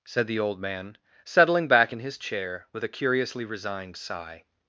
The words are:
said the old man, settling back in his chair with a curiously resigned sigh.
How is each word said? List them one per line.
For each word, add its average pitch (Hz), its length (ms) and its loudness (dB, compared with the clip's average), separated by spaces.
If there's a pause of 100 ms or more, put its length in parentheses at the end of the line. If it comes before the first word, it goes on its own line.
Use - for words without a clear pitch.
said 120 240 0
the 110 120 -2
old 104 200 0
man, 95 380 -8 (280)
settling 170 420 4
back 120 260 6
in 120 80 -8
his 131 180 -10
chair 92 560 -6
with 110 100 -6
a 110 60 -4
curiously 127 560 -2
resigned 98 500 -8
sigh. 82 480 -10 (260)